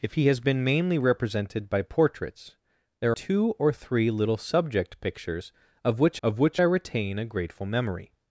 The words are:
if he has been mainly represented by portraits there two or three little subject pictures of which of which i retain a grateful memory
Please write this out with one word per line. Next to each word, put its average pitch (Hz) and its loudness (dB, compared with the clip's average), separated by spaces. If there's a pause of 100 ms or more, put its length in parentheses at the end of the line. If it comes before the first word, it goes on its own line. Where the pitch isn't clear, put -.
if - -6
he 151 2
has 135 4
been 131 0
mainly 165 2
represented 110 0
by 101 0
portraits - -2 (460)
there 117 2
two 202 0
or 151 2
three 117 0
little 107 0
subject 139 -2
pictures - -8 (320)
of 117 0
which 165 0
of 110 -2
which 156 2
i 180 2
retain 120 -2
a 113 -4
grateful 98 -6
memory 101 -4 (160)